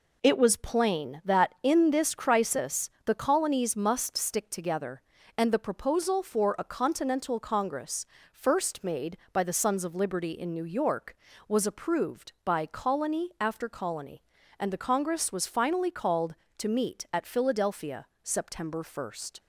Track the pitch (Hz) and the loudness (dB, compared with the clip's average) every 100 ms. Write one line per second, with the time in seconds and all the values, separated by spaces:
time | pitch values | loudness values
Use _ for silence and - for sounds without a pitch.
0 | _ _ 269 - 240 - - 233 226 165 | _ _ 4 6 4 4 0 2 2 0
1 | 135 147 190 190 175 - 254 330 330 294 | -4 -8 2 4 4 2 4 6 6 4
2 | 311 - - 233 220 - 135 - - _ | 0 -2 2 4 4 -2 -2 -4 -6 _
3 | - 214 - 302 311 269 240 208 208 247 | -2 -2 2 2 2 0 0 0 0 0
4 | - - - 220 _ - 170 156 135 135 | -2 -4 -2 -4 _ -6 -4 -2 -4 -10
5 | _ _ - - 233 214 - 190 269 330 | _ _ -10 0 2 2 0 -2 0 0
6 | 339 381 359 226 202 - - - 254 330 | 2 -2 0 2 2 0 -8 -2 0 0
7 | 269 262 - 226 - 214 196 139 - - | -2 -2 -2 -6 0 0 0 -6 -6 -8
8 | - - - _ 254 349 - - 185 151 | -10 -18 -20 _ 2 2 0 -4 -4 -2
9 | 151 180 _ 190 180 170 220 196 175 175 | -4 -8 _ -2 0 2 2 0 -2 -2
10 | 196 180 170 - 175 165 165 196 285 127 | -2 0 -4 -6 -6 -4 -4 0 0 0
11 | - - - - - 214 202 - - 339 | -6 -20 -20 -20 0 0 0 -4 0 0
12 | 165 123 - _ - 165 160 - 254 285 | 0 -4 -18 _ 0 0 0 -4 -2 0
13 | 302 311 349 _ 214 - 233 - 180 160 | 0 -2 -4 _ -4 -4 -10 -6 -4 -4
14 | 139 151 _ _ _ _ 202 185 - 262 | -8 -18 _ _ _ _ -4 -4 0 0
15 | 294 330 - 190 - 233 247 370 359 - | 2 -2 -2 -4 -2 0 0 0 -2 -2
16 | 196 165 165 - _ - 214 233 214 - | 0 0 -2 -6 _ -6 -2 0 -2 -4
17 | - 175 - 240 262 214 202 - 151 123 | -4 -4 -2 0 0 2 -2 -2 -10 -10
18 | - _ - 202 - - 160 160 160 - | -14 _ -4 -4 -4 -8 -6 -6 -8 -8
19 | 120 - - - | -8 -10 -14 -14